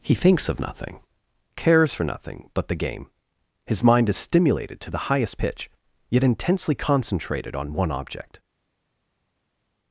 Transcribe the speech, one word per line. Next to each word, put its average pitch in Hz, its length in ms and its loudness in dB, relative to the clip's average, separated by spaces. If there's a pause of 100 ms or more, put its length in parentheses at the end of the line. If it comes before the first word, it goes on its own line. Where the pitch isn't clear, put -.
He - 120 2
thinks 180 340 4
of - 120 -4
nothing, - 420 -10 (540)
cares 160 400 4
for - 80 -4
nothing - 500 -8
but - 160 -4
the 90 60 0
game; 62 320 -6 (580)
his 107 180 -2
mind 120 280 6
is - 60 2
stimulated 80 640 0
to - 100 -12
the - 180 -6
highest 139 300 0
pitch, - 340 -4 (400)
yet 120 140 4
intensely 143 500 0
concentrated 87 800 -2
on 73 200 -6
one 85 180 0
object. - 480 -10 (1500)